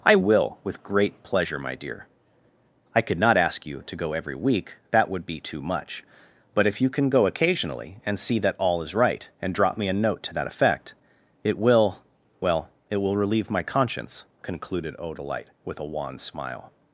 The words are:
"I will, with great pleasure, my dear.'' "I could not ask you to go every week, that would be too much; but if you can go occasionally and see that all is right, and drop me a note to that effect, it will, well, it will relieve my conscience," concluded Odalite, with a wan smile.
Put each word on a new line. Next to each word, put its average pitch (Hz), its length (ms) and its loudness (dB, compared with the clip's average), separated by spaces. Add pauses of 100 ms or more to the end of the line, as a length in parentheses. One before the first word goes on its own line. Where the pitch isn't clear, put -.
"I 107 100 8
will, 95 480 4
with - 180 -6
great 101 400 0
pleasure, 80 380 -2
my 65 160 -6
dear.'' 65 320 -10 (880)
"I 117 60 6
could 87 180 -4
not 110 180 6
ask 85 300 2
you 69 160 -10
to - 120 -12
go 78 180 -6
every 78 220 -6
week, 95 420 -2 (120)
that 110 200 4
would 92 180 -6
be 80 120 -6
too - 220 -8
much; 78 420 -6 (520)
but 104 100 4
if 101 160 0
you 127 80 4
can 139 180 0
go 123 200 4
occasionally 90 760 -2
and 104 160 -2
see 117 200 0
that 101 180 0
all 87 240 0
is 80 140 -8
right, 107 340 0 (140)
and 92 100 -4
drop 92 240 2
me 104 100 -2
a 95 60 -2
note 104 300 -2
to - 100 -12
that 73 140 -4
effect, - 480 0 (480)
it 107 120 0
will, 110 460 2 (380)
well, 85 300 -2 (200)
it 104 80 -2
will 98 180 0
relieve 104 360 0
my 92 100 0
conscience," - 640 -4 (160)
concluded 82 560 -6
Odalite, 71 500 -8 (180)
with 82 140 -8
a 76 60 -6
wan 73 320 -8
smile. 64 540 -8 (220)